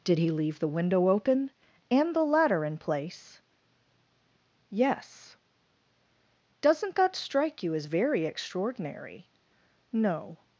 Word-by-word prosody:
'Did 175 -2 +3
he 165 0 +2
leave 155 -1 -2
the 160 - 0
window 180 +4 +2
open, 260 +7 +2 0.4
and 300 +7 +3
the 325 - +4
ladder 305 - +3
in 150 +1 -5
place?' 155 +1 -6 1.3
'Yes.' 250 +6 -2 1.3
'Doesn't 320 +6 +3
that 375 -1 +3
strike 295 - -2
you 170 -2 -2
as 155 -1 -3
very 165 - 0
extraordinary?' 195 +9 -6 0.6
'No. 175 -7 -1
195 Hz, 115 wpm, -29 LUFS, -, 1.3 s, the